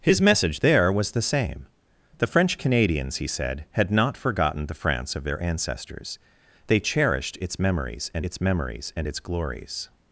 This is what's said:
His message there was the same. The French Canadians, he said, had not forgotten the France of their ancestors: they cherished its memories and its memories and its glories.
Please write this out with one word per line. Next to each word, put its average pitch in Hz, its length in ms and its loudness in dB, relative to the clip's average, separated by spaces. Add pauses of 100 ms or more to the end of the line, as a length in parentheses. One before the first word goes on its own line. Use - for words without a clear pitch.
His 185 200 4
message 98 400 4
there 107 300 6
was 101 200 0
the 117 100 -2
same. 76 460 -4 (500)
The 117 100 2
French 180 300 2
Canadians, 87 600 2
he 69 100 -6
said, 67 440 -6
had 101 200 0
not 110 260 2
forgotten 82 480 0
the 76 80 -8
France 65 420 -2
of 69 80 -6
their 71 180 -4
ancestors: - 760 -6 (500)
they 110 120 4
cherished 101 600 -2
its - 200 -6
memories 76 540 -2
and 82 120 -4
its 87 200 -6
memories 76 540 -2
and 80 120 -2
its 71 140 -6
glories. 80 680 -6 (220)